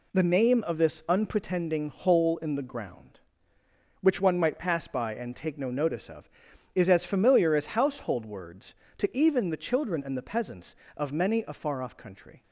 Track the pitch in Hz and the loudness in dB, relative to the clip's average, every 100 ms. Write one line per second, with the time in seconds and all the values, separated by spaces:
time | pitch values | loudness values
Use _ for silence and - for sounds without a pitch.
0 | _ 190 175 180 233 247 - 160 160 - | _ 2 4 4 6 4 2 2 2 2
1 | - 190 214 208 - 180 170 156 151 - | 0 0 2 -2 -2 -4 -2 -2 -4 -2
2 | 190 170 165 165 156 143 127 123 98 - | 2 4 4 0 -2 -4 -4 -8 -10 -14
3 | - _ _ _ _ _ _ _ _ _ | -20 _ _ _ _ _ _ _ _ _
4 | 185 - 190 180 160 - 180 170 - 131 | 0 4 2 4 0 0 -2 -2 -2 -4
5 | 113 110 120 123 160 143 131 127 160 117 | -4 -4 -8 -6 -8 -6 -6 0 -2 -2
6 | - 76 - _ - - _ 185 175 175 | -10 -16 -18 _ -20 -20 _ 0 4 4
7 | - 190 220 262 165 151 - 220 277 - | 2 2 4 6 4 2 0 0 0 -2
8 | - 127 110 101 85 90 - _ _ - | -4 -4 -4 -10 -10 -14 -20 _ _ -4
9 | 202 247 311 285 185 160 - 254 254 160 | -2 2 2 2 -2 -4 -2 -2 0 -4
10 | 135 131 - 226 196 92 - - - - | -2 -6 -4 -4 -4 -10 -14 -20 -20 -8
11 | 143 151 190 226 - 147 151 135 127 - | -4 -2 0 0 -2 -6 -4 -4 -6 -10
12 | 104 98 - - _ | -18 -18 -20 -20 _